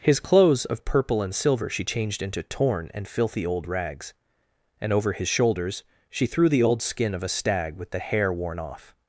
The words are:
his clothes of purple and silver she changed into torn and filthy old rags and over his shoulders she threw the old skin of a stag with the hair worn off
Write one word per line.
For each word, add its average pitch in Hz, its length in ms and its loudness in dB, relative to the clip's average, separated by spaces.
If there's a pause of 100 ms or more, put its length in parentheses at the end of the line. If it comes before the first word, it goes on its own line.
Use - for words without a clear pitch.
his 143 160 6
clothes 180 460 6
of - 180 -6
purple 123 380 0
and 95 120 -4
silver 131 360 0
she - 140 -4
changed 107 400 -4
into 98 180 -6
torn 98 500 -2
and 101 160 -8
filthy 110 380 -2
old 87 220 -2
rags 85 480 -6 (640)
and 107 100 -2
over 101 220 2
his 90 140 -4
shoulders 98 560 0 (260)
she - 160 -2
threw 165 240 2
the 135 140 4
old 117 180 4
skin 110 340 -4
of 90 80 -6
a 95 60 -6
stag 87 480 -2
with 90 140 -10
the 92 80 -6
hair 101 340 0
worn 87 260 -4
off 73 360 -12 (140)